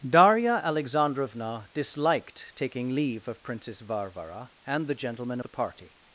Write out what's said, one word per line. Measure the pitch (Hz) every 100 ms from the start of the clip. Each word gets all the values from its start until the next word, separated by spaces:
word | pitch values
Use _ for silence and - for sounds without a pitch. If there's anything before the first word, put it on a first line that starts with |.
Darya | 131 165 190 226 233 233
Alexandrovna | 160 156 135 147 147 135 131 117 110 113 104
disliked | 151 143 143 156 151 - - -
taking | - 135 123 127
leave | 131 147 113 120
of | 110
Princess | - 117 - 104
Varvara | 107 107 98 90 80 95 127 _
and | - 147 147
the |
gentlemen | 131 127 117 123 123
the | 123
party. | - 107 - 90 - -